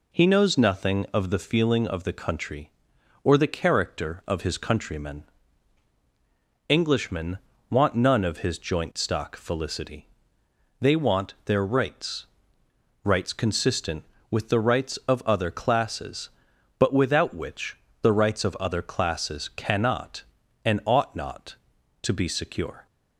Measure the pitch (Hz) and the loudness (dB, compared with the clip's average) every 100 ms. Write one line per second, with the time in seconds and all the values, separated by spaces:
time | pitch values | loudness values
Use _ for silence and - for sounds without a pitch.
0 | _ - 175 196 202 - 110 95 95 98 | _ 4 6 6 4 4 4 2 0 0
1 | - 110 92 95 - 113 113 117 113 92 | 0 -2 0 -4 0 0 2 2 0 -4
2 | 92 - - 82 - 73 - _ _ _ | -6 -6 -6 -6 -8 -12 -14 _ _ _
3 | _ _ - 143 147 - 180 123 87 - | _ _ 4 4 4 0 2 2 0 -4
4 | 80 90 - 95 92 - - 110 - 76 | -8 -8 -4 -2 -2 -4 -2 -2 -2 -10
5 | 73 73 - _ _ _ _ _ _ _ | -8 -12 -16 _ _ _ _ _ _ _
6 | _ _ _ _ _ _ - 151 156 127 | _ _ _ _ _ _ 0 2 4 0
7 | - 85 82 92 _ _ _ 120 147 117 | 0 -6 -6 -8 _ _ _ 2 2 4
8 | 131 127 90 82 92 80 - 87 80 - | 4 4 0 -2 -4 -6 -4 -2 -2 -6
9 | - 80 73 - - 82 78 - 78 76 | -4 -4 -6 -16 -8 -6 -6 -8 -10 -14
10 | _ _ _ _ _ _ _ _ 131 156 | _ _ _ _ _ _ _ _ 0 2
11 | 135 95 98 - - 101 98 131 92 - | 2 0 -2 -12 -2 0 2 0 -2 -6
12 | - - - _ _ _ _ _ _ _ | -12 -12 -14 _ _ _ _ _ _ _
13 | 101 95 92 - 113 101 131 - - 76 | 0 0 0 -2 -2 0 -2 -2 -6 -8
14 | - _ _ 113 - 117 110 127 131 - | -10 _ _ -4 0 0 2 0 -2 -8
15 | - 127 - 101 87 - - 113 113 - | -2 -2 2 0 0 -4 0 0 -2 -8
16 | - - - _ _ _ _ _ - 135 | -12 -12 -16 _ _ _ _ _ 2 4
17 | 131 147 170 85 71 - - - _ _ | 4 2 0 -4 -10 -10 -14 -14 _ _
18 | 117 104 107 107 101 - 95 85 - - | 4 4 2 2 -4 -2 -4 -4 -4 -2
19 | 87 80 - 73 - - - 104 120 104 | -2 -2 -6 -8 -10 -8 -2 0 0 -2
20 | - - - _ _ _ 113 101 - 127 | -8 -18 -20 _ _ _ 0 0 2 2
21 | - - 69 - - - _ _ _ _ | 2 -8 -8 -10 -18 -20 _ _ _ _
22 | - 95 87 - - - 85 - _ _ | -4 -2 -2 -4 -8 -6 -8 -10 _ _
23 | _ | _